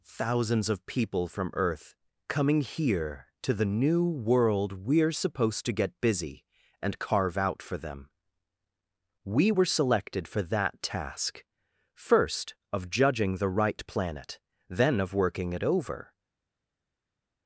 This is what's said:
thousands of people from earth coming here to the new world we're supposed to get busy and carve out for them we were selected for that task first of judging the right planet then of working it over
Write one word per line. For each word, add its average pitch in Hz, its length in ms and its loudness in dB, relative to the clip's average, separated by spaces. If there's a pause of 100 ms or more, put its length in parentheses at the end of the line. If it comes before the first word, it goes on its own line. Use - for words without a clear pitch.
thousands 117 640 0
of 107 200 -2
people 98 400 0
from 92 260 -4
earth 87 400 -2 (340)
coming 147 340 2
here 87 680 -2 (160)
to 131 100 0
the 104 140 2
new 139 360 2
world 110 800 2
we're 160 260 2
supposed 123 540 -2
to 123 60 2
get 98 280 0
busy 87 460 -2 (360)
and 98 180 -4
carve 95 360 0
out 95 260 -2
for - 140 -6
them 71 340 -10 (1160)
we 143 260 4
were 185 140 4
selected 117 640 0
for 104 140 -2
that 98 400 -2
task - 640 -8 (500)
first - 600 2 (180)
of 92 160 -4
judging 110 500 2
the 98 100 0
right 107 400 -2
planet 85 500 -6 (300)
then 113 320 2
of 92 120 -2
working 92 400 0
it 90 120 -4
over 131 500 -2 (1300)